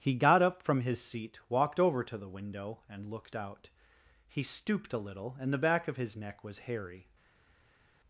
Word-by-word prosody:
He 135 -2 +2
got 145 +8 +9
up 180 0 +4
from 145 -4 +3
his 120 -1 -1
seat, 115 -3 -5
walked 145 +6 +2
over 175 -9 +5
to 115 -1 -9
the 100 -2 -12
window, 100 +3 -9
and 100 0 -11
looked 110 0 -11
out; 100 -3 -9 0.6
he 145 - -4
stooped 195 +6 -2
a 115 -4 -3
little, 100 +6 -9
and 130 +1 -1
the 140 - 0
back 170 +1 +4
of 150 -3 -4
his 115 -4 -4
neck 100 -1 -11
was 105 -1 -11
hairy. 95 -7 -7
120 Hz, 195 wpm, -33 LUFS, 100-140 Hz, 0.6 s, got